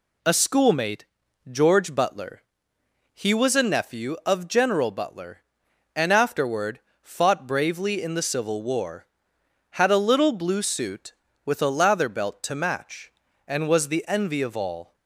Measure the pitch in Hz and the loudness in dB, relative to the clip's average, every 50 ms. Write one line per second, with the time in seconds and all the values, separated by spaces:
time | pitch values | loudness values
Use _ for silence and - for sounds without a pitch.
0 | _ _ _ _ _ 160 170 - - - - 269 269 247 175 135 113 104 104 - | _ _ _ _ _ 0 2 2 0 2 2 4 4 6 4 4 0 -4 -4 -8
1 | - _ _ _ _ _ _ _ _ 135 123 127 151 160 185 202 180 165 143 135 | -12 _ _ _ _ _ _ _ _ -12 0 4 6 6 6 4 2 0 -2 -2
2 | 127 - - 101 92 - - _ _ _ _ _ _ _ _ _ _ _ _ _ | -2 -2 -2 -10 -12 -12 -14 _ _ _ _ _ _ _ _ _ _ _ _ _
3 | _ _ _ - - 202 214 220 254 269 233 277 254 220 156 120 - - - 113 | _ _ _ -4 0 0 2 2 2 2 2 2 0 2 0 0 -2 -4 -8 -8
4 | 113 127 156 - _ - 196 185 180 170 - 233 254 262 214 160 127 110 98 113 | -6 -6 -8 -4 _ -2 -2 -2 -4 -2 0 0 2 2 0 0 0 -2 -2 -6
5 | 101 - - - 90 87 - _ _ _ _ _ _ _ _ _ _ _ _ 156 | -10 -8 -10 -14 -16 -16 -16 _ _ _ _ _ _ _ _ _ _ _ _ -4
6 | 160 170 196 214 240 233 - - 139 123 113 107 104 107 120 - _ _ _ _ | 0 2 4 4 4 2 0 -4 -2 -2 -2 -4 -4 -6 -8 -10 _ _ _ _
7 | _ - - - 170 185 202 160 135 123 135 139 151 165 170 170 190 208 208 185 | _ -20 -2 2 4 4 4 2 -2 -4 -2 0 0 -2 -2 -2 -4 -4 -2 -2
8 | - 160 165 165 160 - - 131 110 107 107 107 107 120 131 120 95 85 82 92 | -4 -4 -4 -4 -4 -2 -4 -4 -4 -4 -6 -4 -4 -2 -2 -2 -4 -6 -10 -14
9 | _ _ _ _ _ _ _ _ _ _ _ _ _ _ - - 180 190 202 202 | _ _ _ _ _ _ _ _ _ _ _ _ _ _ 0 2 4 4 4 4
10 | 202 214 254 269 302 311 240 185 170 175 190 202 - - - - 127 98 95 - | 4 4 4 4 4 2 2 0 -2 -2 -2 -2 -2 -4 -4 -4 -6 -6 -6 -10
11 | _ - _ _ _ _ _ _ _ 139 143 - 156 139 135 147 170 196 208 180 | _ -20 _ _ _ _ _ _ _ -6 -2 0 0 -2 2 2 2 2 4 2
12 | 147 120 98 113 101 101 - _ - - 143 143 170 180 143 - - _ - - | 0 -2 -2 -4 -4 -4 -4 _ -10 -10 -6 -4 -4 -4 -4 -6 -10 _ -20 -20
13 | - _ _ _ _ _ _ _ _ - 139 147 156 151 165 165 147 143 151 165 | -20 _ _ _ _ _ _ _ _ -6 -4 -4 0 2 2 2 2 0 -4 -4
14 | - - 190 208 208 175 151 143 135 120 107 110 98 90 85 85 85 _ _ _ | -4 -2 -2 -2 -2 -2 -2 -2 -2 -4 -4 -6 -6 -6 -8 -10 -14 _ _ _
15 | _ | _